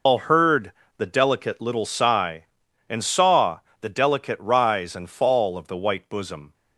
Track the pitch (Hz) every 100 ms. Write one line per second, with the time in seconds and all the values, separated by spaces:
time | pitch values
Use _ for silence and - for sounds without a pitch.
0 | 139 120 - 160 165 143 92 _ _ _
1 | 95 131 135 127 113 - 117 120 104 -
2 | 120 110 87 80 _ _ _ _ _ 113
3 | - - 185 170 101 80 _ _ 107 98
4 | 143 139 - 110 101 123 117 104 87 90
5 | 87 - 127 127 113 110 82 90 101 95
6 | _ 104 95 80 71 _ _